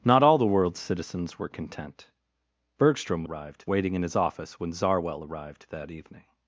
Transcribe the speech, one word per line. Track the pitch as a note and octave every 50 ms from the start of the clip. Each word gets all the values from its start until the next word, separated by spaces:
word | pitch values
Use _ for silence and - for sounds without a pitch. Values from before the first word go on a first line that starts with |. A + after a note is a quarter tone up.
| _
Not | B2 B2 C3 C#3+
all | D3+ D#3+ C#3+
the | A#2+
world's | G#2 G2 G2 F#2 F2+ E2+ -
citizens | - - G2 F2 E2 - - F2+ F2 E2+ -
were | - E2+
content. | D#2 - - D#2 D2+ - - D2+ C#2+ C#2+ - - _ _ _ _ _ _ _ _ _ _ _ _ _ _ _
Bergstrom | C#3 D#3 C#3+ - - - F#2 E2 E2
arrived | D#2 D#2+ D2+ D2 D2+ C#2+ _ -
waiting | - G2 G2 F#2+ F#2 F#2
in | F2+
his | F2 E2 -
office | G#2+ F2+ D#2 - - D#2+ - - -
when | F2 E2
Zarwell | E2+ F2 G2 F#2+ F#2+ F2+ E2+ E2+ D2+ D2+ D#2
arrived | D2+ D#2+ D2+ D2 D2 D2 _ - _
that | - D#2+ D2+ D2
evening. | E2+ D#2+ D2 - - D#2+ _ _ _ _ _